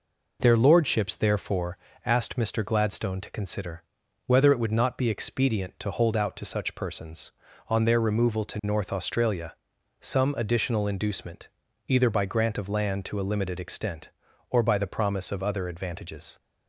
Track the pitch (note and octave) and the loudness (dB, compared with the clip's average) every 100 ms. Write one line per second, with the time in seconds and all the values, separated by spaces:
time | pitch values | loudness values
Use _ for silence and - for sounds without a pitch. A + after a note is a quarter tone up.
0 | _ _ _ _ B2 A#2 C3 E3+ D3+ - | _ _ _ _ 4 6 6 6 4 0
1 | G2+ - G#2+ G#2 - F#2+ F2 F2 - - | 0 0 2 0 0 -2 -2 -8 -18 -10
2 | A2+ A#2+ - - A2+ - G2+ A2 G#2+ - | 0 0 0 -2 -2 -2 0 0 0 -2
3 | G2+ F#2+ - - G2 - F2+ E2 _ _ | -4 -4 -8 -6 -4 -4 -4 -10 _ _
4 | _ _ - B2+ C#3+ B2 A2 A2 B2 - | _ _ 2 4 6 4 2 2 0 0
5 | A#2+ G#2 - - C3+ A2 F#2 _ G#2 - | -2 0 -4 0 0 0 -4 _ -6 0
6 | A#2 G#2+ G#2 - - G#2+ - - F#2 - | 0 2 -2 -2 -4 -2 -6 -6 -6 -6
7 | D#2+ D#2+ - _ - - - A2+ A2+ A#2 | -8 -8 -8 _ -20 -20 -2 2 4 2
8 | A2+ G#2+ A#2+ G#2+ G#2 G#2+ G#2 G#2 G2 G2 | 2 2 2 0 -4 -4 -2 -2 -2 -4
9 | - - A#2 F#2 E2 - _ _ _ _ | -2 0 0 0 -6 -14 _ _ _ _
10 | - C3+ C3+ C3+ G#2 A#2 - A2+ G#2 G2 | -2 2 0 0 0 0 0 0 0 0
11 | G#2+ G2 F2 E2+ - _ _ _ - B2+ | -2 -4 -8 -14 -18 _ _ _ 0 2
12 | A#2+ G#2 G2 A2+ A2+ G#2+ F#2+ G#2 G#2 G2 | 4 2 0 0 0 -2 -2 0 0 -2
13 | F#2 G#2 G2 G#2 F#2 F2+ F2 - G2+ D#2+ | -4 -4 -2 -2 -2 -4 -2 -2 -2 -6
14 | - _ _ _ _ B2 A2 G2+ G2 - | -14 _ _ _ _ 0 2 0 0 0
15 | G#2 G2+ - F#2+ G2 G2 F2+ E2+ F#2 F2 | 0 0 -2 -2 -2 -2 -4 -4 -6 -6
16 | E2+ D2+ - - _ _ | -10 -8 -8 -8 _ _